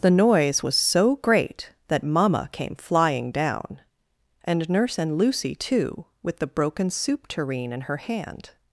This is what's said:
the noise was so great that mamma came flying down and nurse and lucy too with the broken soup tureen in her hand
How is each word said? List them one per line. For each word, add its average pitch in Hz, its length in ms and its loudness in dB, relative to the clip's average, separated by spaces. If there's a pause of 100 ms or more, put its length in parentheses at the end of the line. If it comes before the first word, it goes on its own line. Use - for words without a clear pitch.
the 185 100 6
noise 180 540 4
was - 140 -2
so 226 400 2
great - 540 0 (180)
that 151 140 0
mamma 165 500 2
came - 240 -8
flying 143 560 0
down 143 480 -4 (640)
and 170 240 -2
nurse 208 280 2
and 160 200 -2
lucy 190 380 0
too - 500 -2 (180)
with - 160 -6
the 156 80 -2
broken 160 420 -2
soup - 380 -4
tureen 127 460 -6
in 127 80 -6
her 143 160 -6
hand - 540 -10 (220)